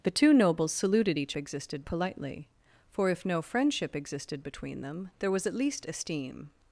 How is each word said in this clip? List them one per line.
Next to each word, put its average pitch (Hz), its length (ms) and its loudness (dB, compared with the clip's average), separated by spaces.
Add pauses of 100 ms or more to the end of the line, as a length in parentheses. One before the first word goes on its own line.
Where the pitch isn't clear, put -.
The 185 80 2
two 302 220 8
nobles 170 400 6
saluted 196 460 2
each 143 180 -4
existed 143 480 -8
politely, 165 680 -6 (420)
for 190 200 0
if 180 160 -2
no 175 160 0
friendship 240 540 -2
existed 143 480 -8
between 135 380 -10
them, 160 380 -10
there 196 120 0
was 190 160 0
at 180 60 -2
least 269 320 -2
esteem. 147 640 -8 (220)